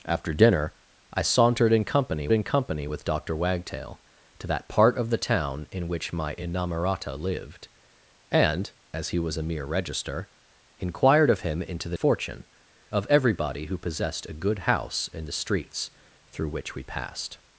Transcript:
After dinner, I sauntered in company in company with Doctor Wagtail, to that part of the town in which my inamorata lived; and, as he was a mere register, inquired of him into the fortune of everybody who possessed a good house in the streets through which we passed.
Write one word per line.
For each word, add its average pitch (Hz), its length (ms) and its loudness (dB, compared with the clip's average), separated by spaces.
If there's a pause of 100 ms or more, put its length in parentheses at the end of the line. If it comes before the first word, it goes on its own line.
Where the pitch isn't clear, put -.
After 82 280 -2
dinner, 80 400 6 (400)
I 95 80 0
sauntered 117 520 4
in 110 120 4
company 80 460 0
in 110 120 2
company 78 420 -2
with 73 200 -6
Doctor 78 300 -2
Wagtail, 87 640 -4 (380)
to - 80 -8
that 78 200 -2
part 117 300 6
of 117 120 -2
the 117 80 2
town 76 540 -2
in 90 160 -4
which 85 260 -4
my 78 220 -2
inamorata 87 840 -2
lived; 82 500 -6 (640)
and, 95 400 2 (220)
as 80 160 -6
he 87 100 0
was 82 180 -2
a 78 60 -2
mere 80 220 -4
register, 78 640 -4 (480)
inquired 135 520 4
of 104 120 2
him 82 200 -2
into 85 260 -6
the 85 100 -2
fortune 107 520 0 (460)
of 104 180 0
everybody 82 580 4
who 87 100 -2
possessed - 520 -4
a 78 40 -8
good 98 280 0
house - 520 -2
in 80 120 -6
the 76 80 -8
streets - 560 -4 (420)
through 78 180 -2
which 73 260 -6
we 69 80 -8
passed. - 560 -8 (200)